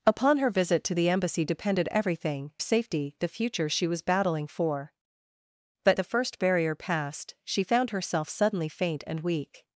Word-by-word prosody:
Upon 265 +7 +5
her 265 -2 +3
visit 180 -5 +2
to 180 - 0
the 175 0 +3
embassy 180 -3 +1
depended 175 +2 0
everything: 160 -8 -2
safety, 165 -12 -1
the 175 - 0
future 175 -3 -2
she 170 +3 +1
was 170 -1 -2
battling 180 -4 +1
for. 150 -1 -3 0.9
But 195 -2 +6
the 190 - 0
first 245 +7 -1
barrier 175 -4 +2
passed, 155 -3 -4
she 195 - 0
found 240 +5 +2
herself 175 -6 -2
suddenly 200 -7 0
faint 160 -2 -3
and 160 - -5
weak. 165 -4 -4
175 Hz, 165 wpm, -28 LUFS, 160-200 Hz, 0.9 s, But